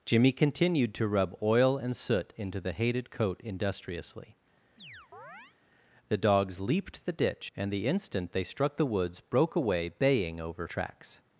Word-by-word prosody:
Jimmy 120 +3 +6
continued 145 - +2
to 110 - 0
rub 95 -3 +1
oil 125 +5 +5
and 125 -2 -3
soot - - -1
into 100 -2 -5
the 90 0 -4
hated 120 +6 -1
coat 105 -6 -2
industriously. 95 -4 -6 1.7
The 105 - +2
dogs 100 -2 +3
leaped 160 - -2
the 180 - -2
ditch, - - -2
and 100 +1 -3
the 100 -1 -2
instant 95 - -2
they 95 - 0
struck 140 +10 -2
the 155 - +3
woods 90 -6 -2
broke - - +2
away 85 -1 +1
baying 90 - +1
over 80 0 -7
tracks. - - -8
105 Hz, 155 wpm, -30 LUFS, 95-130 Hz, 1.7 s, Jimmy